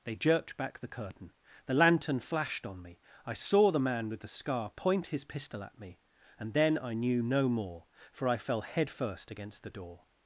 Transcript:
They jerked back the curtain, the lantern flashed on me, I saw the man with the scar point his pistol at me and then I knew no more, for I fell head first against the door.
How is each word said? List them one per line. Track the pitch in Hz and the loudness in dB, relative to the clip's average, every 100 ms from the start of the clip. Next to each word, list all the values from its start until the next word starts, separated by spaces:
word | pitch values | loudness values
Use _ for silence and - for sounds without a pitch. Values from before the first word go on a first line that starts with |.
They | - | -8
jerked | 110 151 160 - - | 0 4 4 2 -8
back | 135 - | -8 -8
the | 120 | -10
curtain, | - 95 - 87 _ _ - | -8 -8 -10 -16 _ _ -18
the | - | 0
lantern | 131 165 165 - 131 | 6 8 6 2 -2
flashed | - 160 143 - | 0 -2 -2 -6
on | 113 92 | -8 -10
me, | 87 90 _ - | -14 -18 _ -14
I | - | -10
saw | 113 - 202 208 | -8 4 6 8
the | 151 | 6
man | 131 117 113 | 2 0 -4
with | 110 | -6
the | 101 | -8
scar | - - 127 107 | -8 -2 -2 -4
point | - 185 190 170 | -2 0 0 0
his | 143 | -6
pistol | - 143 - 104 | -6 -10 -8 -10
at | 98 - | -10 -12
me | 98 87 _ _ - - | -16 -16 _ _ -20 -10
and | 110 | -2
then | 147 156 156 | 2 4 2
I | 123 | 0
knew | 113 123 123 | -2 2 2
no | 117 135 135 | 2 2 2
more, | 117 95 85 _ _ - | 0 -2 -10 _ _ -20
for | - 131 | -4 -2
I | 120 | -2
fell | - 113 | 0 -2
head | - - 151 | -2 -2 -2
first | - 120 92 - | -2 -6 -6 -12
against | 104 101 - | -12 -12 -12
the | 107 | -14
door. | 104 87 85 _ _ | -12 -14 -16 _ _